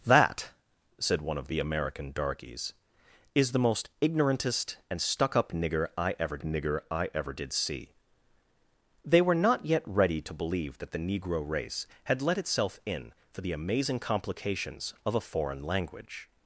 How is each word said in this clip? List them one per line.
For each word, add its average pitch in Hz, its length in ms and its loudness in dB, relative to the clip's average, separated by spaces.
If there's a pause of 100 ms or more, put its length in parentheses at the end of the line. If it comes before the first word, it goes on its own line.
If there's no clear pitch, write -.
"That," 123 460 6 (480)
said 80 220 0
one 76 160 -4
of 69 100 -8
the 78 120 -2
American 73 520 -4
darkies, 67 640 -6 (640)
"is 135 160 4
the 131 80 2
most 117 300 2 (120)
ignorantest 143 760 0 (120)
and 87 120 -4
stuck - 340 0
up 117 160 2
nigger 80 360 0 (100)
I 87 220 0
ever 73 220 -2
nigger 76 380 -2 (100)
I 82 240 -2
ever 71 200 -2
did 69 200 -8
see." - 380 -4 (1120)
They 165 160 8
were 175 140 4
not 196 300 2
yet 160 200 2
ready 92 380 4
to - 100 -12
believe 82 460 -2
that - 120 -10
the 82 80 -4
negro 87 480 -2
race 71 400 -4 (180)
had 131 160 0
let 160 160 0
itself 110 480 -2
in 71 280 -6 (180)
for - 100 -10
the 90 120 -2
amazing 117 460 -2
complications - 960 -4 (100)
of 110 100 0
a 110 60 2
foreign 69 420 -4
language. - 680 -4 (160)